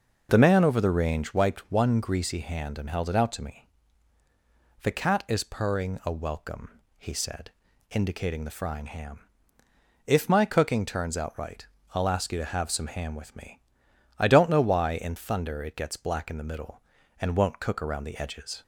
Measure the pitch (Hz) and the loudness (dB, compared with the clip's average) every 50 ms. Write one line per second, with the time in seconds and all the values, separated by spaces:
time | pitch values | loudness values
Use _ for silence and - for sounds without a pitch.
0 | _ _ _ _ _ - 113 107 131 170 190 190 180 151 123 117 101 98 87 85 | _ _ _ _ _ 4 6 8 8 8 8 8 6 4 4 4 2 4 4 4
1 | 82 82 80 78 76 - - 95 98 98 - - - _ 101 107 120 123 120 113 | 2 2 0 0 -2 -2 0 2 2 2 0 -4 -10 _ 2 2 4 4 2 2
2 | 107 - 95 92 87 - - 87 78 - 87 82 76 73 73 73 73 76 82 85 | 0 0 -2 -2 -2 -4 -6 -8 -6 -6 -6 -6 -6 -6 -8 -8 -8 -4 -4 -4
3 | 85 85 90 110 117 117 - - 71 69 - - _ _ _ _ _ _ _ _ | -2 0 2 0 0 0 -2 -8 -10 -12 -12 -16 _ _ _ _ _ _ _ _
4 | _ _ _ _ _ _ _ _ _ _ _ _ _ _ _ _ - 104 - - | _ _ _ _ _ _ _ _ _ _ _ _ _ _ _ _ -4 -4 -4 -2
5 | - 170 101 101 - - 113 104 - _ - - 110 101 101 98 92 92 92 - | 0 0 0 0 0 -2 -2 -2 -2 _ -6 -4 -2 -2 0 -2 -2 -4 -6 -6
6 | - 87 82 80 82 78 78 - _ - 78 - 78 - _ _ _ _ _ _ | -6 -6 -6 -4 -4 -6 -6 -6 _ -12 -12 -12 -14 -18 _ _ _ _ _ _
7 | - - 73 - - - - - - - _ _ _ _ _ _ _ _ - 110 | -10 -8 -6 -6 -6 -6 -8 -14 -16 -20 _ _ _ _ _ _ _ _ -2 -2
8 | 101 92 87 - 98 90 82 78 78 76 - - 92 82 76 76 73 73 - 82 | -2 -2 -2 -4 -4 -4 -4 -4 -8 -8 -8 -6 -6 -6 -6 -6 -10 -10 -12 -12
9 | 76 73 69 71 _ _ _ _ _ _ _ _ _ _ _ _ _ _ _ _ | -12 -12 -14 -16 _ _ _ _ _ _ _ _ _ _ _ _ _ _ _ _
10 | _ - 135 151 - - 180 208 214 202 - 170 156 - 135 110 98 - - 92 | _ 2 2 2 4 4 4 4 4 4 4 2 4 4 0 -2 -2 -2 -2 -4
11 | 87 85 82 85 78 - - - 78 - - - - - _ _ _ _ - 92 | -2 -2 -2 -4 -4 -6 -6 -8 -10 -10 -10 -16 -20 -20 _ _ _ _ -4 0
12 | 92 95 92 90 - - 92 85 78 - - 90 82 82 - - 80 78 - 90 | 0 2 0 0 -2 -4 -4 -4 -4 -4 -4 -4 -2 -2 -4 -6 -6 -6 -6 -6
13 | 85 80 76 76 76 - _ - - - - _ _ _ _ _ _ _ _ _ | -6 -6 -8 -10 -12 -14 _ -16 -16 -16 -20 _ _ _ _ _ _ _ _ _
14 | _ _ _ - - 107 135 139 175 165 160 151 131 104 92 87 85 80 82 - | _ _ _ 2 6 8 10 8 8 6 4 4 4 4 4 4 2 0 -2 -2
15 | - 85 85 - - - 110 92 85 80 76 73 73 78 _ - 80 76 - - | -4 -6 -6 -6 -4 -4 -4 -4 -2 -4 -6 -6 -8 -10 _ -6 -8 -6 -8 -8
16 | _ 90 85 78 - - 82 78 76 78 80 76 73 - - _ _ _ _ _ | _ -4 -4 -4 -4 -8 -10 -8 -6 -8 -8 -8 -10 -12 -16 _ _ _ _ _
17 | _ _ _ _ - 90 85 95 101 92 - _ - - 101 - 80 78 76 71 | _ _ _ _ -4 0 2 2 2 2 0 _ -6 -4 -4 -4 -4 -6 -6 -6
18 | 71 78 78 - 76 71 - - - - - - _ | -6 -10 -8 -8 -8 -8 -8 -14 -12 -14 -14 -12 _